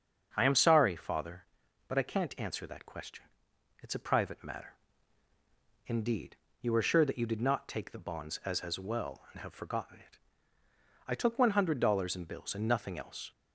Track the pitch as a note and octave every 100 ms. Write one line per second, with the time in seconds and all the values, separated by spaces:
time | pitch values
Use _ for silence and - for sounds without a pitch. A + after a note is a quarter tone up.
0 | _ _ _ - B2 C3+ E3 D#3+ A#2 F2
1 | - D#2+ D#2 F2+ _ _ _ _ _ C3
2 | C3 G3 E3 - G#2 - D#2+ D2 - -
3 | - - - _ _ _ _ _ - B2+
4 | - B2+ G2 - D2 - - - _ _
5 | _ _ _ _ _ _ _ _ - A#2
6 | A2 G#2+ C2 - _ _ A#2+ A2+ G#2 E3
7 | C#3+ - A#2 G#2+ B2+ C#3 - A2+ - A2
8 | F2 E2 D#2 - G2 F#2 F2 F2+ F#2+ A#2
9 | D2 C#2 - F2+ F#2+ - - A#2 - G2
10 | - - _ _ _ _ _ _ _ _
11 | - B2 A#3 A3+ A#3+ G3+ F3+ C#3 A#2 G2+
12 | F#2 F#2 E2+ D#2+ - G2+ A2 A#2 - E2+
13 | - - - _ _